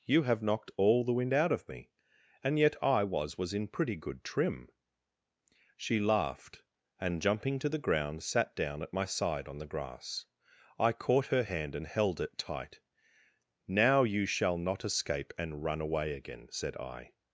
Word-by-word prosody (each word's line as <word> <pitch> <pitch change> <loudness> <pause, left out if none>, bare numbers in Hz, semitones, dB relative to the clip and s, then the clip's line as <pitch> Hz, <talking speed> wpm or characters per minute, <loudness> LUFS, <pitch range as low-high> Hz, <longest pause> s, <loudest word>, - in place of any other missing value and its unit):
You 165 - +5
have 120 -4 +2
knocked 110 0 -1
all 110 +5 +6
the 120 0 +1
wind 125 +2 +1
out 155 +4 +4
of - - -1
me; 65 -2 -12 0.5
and 140 +3 +2
yet 150 0 +6
I 130 -7 +4
was 75 -7 -2
was 90 +1 -3
in 105 +1 -2
pretty - - -1
good 65 -1 -9
trim." - - -1 1.1
She 115 - 0
laughed, 105 -11 0 0.3
and 85 -3 -2
jumping 110 +8 +1
to 150 - 0
the 155 0 -2
ground, 75 - 0
sat - - +1
down 75 +1 -3
at - - -8
my 95 +1 0
side 95 - -1
on 70 +2 -9
the 75 0 -9
grass. 65 -4 -6 0.5
I 115 +1 +5
caught 125 +4 +2
her 130 -1 +3
hand 80 -9 -4
and 80 - -5
held 100 0 0
it - - -6
tight. - - -6 0.9
"Now 120 +8 +6
you 105 -3 +1
shall 90 -3 +2
not 95 +3 -2
escape 70 -1 -1
and 80 -2 -5
run 80 0 -1
away 75 -1 -1
again," 70 - -11
said - - -4
I. - - -10
95 Hz, 180 wpm, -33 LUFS, 75-120 Hz, 1.1 s, all